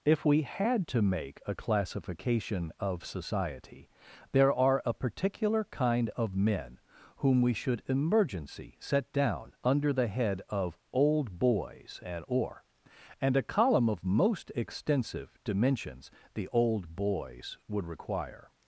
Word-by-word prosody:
IF 155 +1 +4
we 150 +1 +6
had 195 - 0
to 120 - +1
make 90 -9 -1
a - - -2
classification 100 -2 -2
of 95 -4 -3
society, - - -5 0.4
there 135 0 +6
are 135 +1 +4
a 115 - -1
particular 210 - -1
kind 120 - +1
of 110 -5 -2
men 95 - 0 0.4
whom 130 -2 +4
we 125 0 +4
should 120 +1 -2
emergency 135 - 0
set 140 -3 -1
down 140 -3 0
under 145 +3 +3
the 130 -2 +2
head 100 -3 -1
of" 95 -5 -3
Old 140 - +2
Boys;" 120 -9 -1
and 85 -2 -7
or 130 0 -2 0.6
and 135 0 +3
a 135 - +4
column 220 - +4
of 100 -5 -3
most 175 - +2
extensive 125 +2 -2
dimensions 105 - -1 0.2
the - - -4
old 110 -8 +1
boys 95 -12 -4
would 105 -3 -3
require. 85 -2 -7
120 Hz, 135 wpm, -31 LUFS, 95-140 Hz, 0.6 s, we